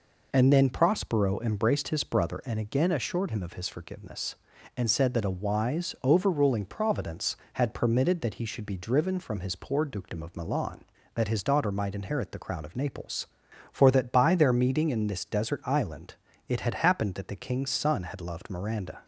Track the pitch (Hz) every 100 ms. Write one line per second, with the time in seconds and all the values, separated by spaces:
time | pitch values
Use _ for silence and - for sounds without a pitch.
0 | _ _ _ 131 131 139 135 - 170 214
1 | - 110 95 95 117 101 113 143 - 151
2 | - 113 85 87 - 110 107 135 175 147
3 | - 175 185 110 87 - 87 - - -
4 | 104 - - - _ - - - - -
5 | 131 120 98 92 104 107 113 156 175 -
6 | 131 175 196 151 143 117 95 - 220 127
7 | 87 82 - - - - 117 - 117 120
8 | 143 180 113 - 113 - 104 95 92 131
9 | 180 185 - 101 92 - - 139 156 101
10 | - 82 82 - 85 143 135 - - _
11 | _ - 104 107 - 143 113 98 101 101
12 | 95 147 104 - - 85 78 120 143 -
13 | - - - _ _ - - - 131 131
14 | 123 131 143 180 139 123 127 135 160 113
15 | 107 98 - 104 113 147 - 143 95 76
16 | - - _ _ - 120 - - 175 185
17 | 104 92 - 101 - 127 135 - 151 131
18 | 87 95 85 82 - 90 104 113 87 -